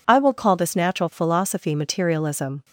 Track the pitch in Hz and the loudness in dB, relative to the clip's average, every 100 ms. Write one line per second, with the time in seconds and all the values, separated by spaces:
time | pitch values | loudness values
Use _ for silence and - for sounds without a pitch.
0 | - 254 277 262 220 180 175 190 175 - | 4 4 4 2 0 2 0 0 -2 -2
1 | 165 - 165 170 190 - - 151 151 - | -6 -2 0 0 -2 -4 -4 -4 -4 -2
2 | 175 160 156 147 135 139 _ | -2 0 -2 -4 -8 -8 _